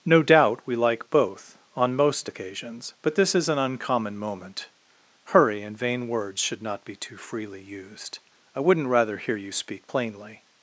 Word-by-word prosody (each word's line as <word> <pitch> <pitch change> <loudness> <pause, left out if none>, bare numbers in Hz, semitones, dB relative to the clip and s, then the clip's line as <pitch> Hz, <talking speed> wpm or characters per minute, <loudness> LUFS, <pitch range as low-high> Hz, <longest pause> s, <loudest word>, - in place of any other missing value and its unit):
"No 165 -1 +7
doubt 155 -1 +6
we 125 - -3
like 115 -1 0
both, - - 0 0.2
on 125 0 +1
most 145 +1 +2
occasions, 115 +5 -10
but 155 0 0
this 195 -1 +3
is 170 -3 +2
an 150 -3 +1
uncommon 125 -5 -2
moment, 100 -2 -9 0.6
Hurry, 105 -1 +5
and 105 +1 -11
vain 125 0 -3
words 100 -5 -3
should - - -2
not 105 -2 -7
be - - -13
too - - -11
freely 105 -4 -10
used. 100 +1 -13 0.4
I 135 - -5
wouldn't 160 -5 +3
rather 115 -4 +2
hear 105 - -4
you 100 -1 -11
speak 95 - -4
plainly." 110 -4 -6
115 Hz, 175 wpm, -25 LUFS, 105-135 Hz, 0.6 s, No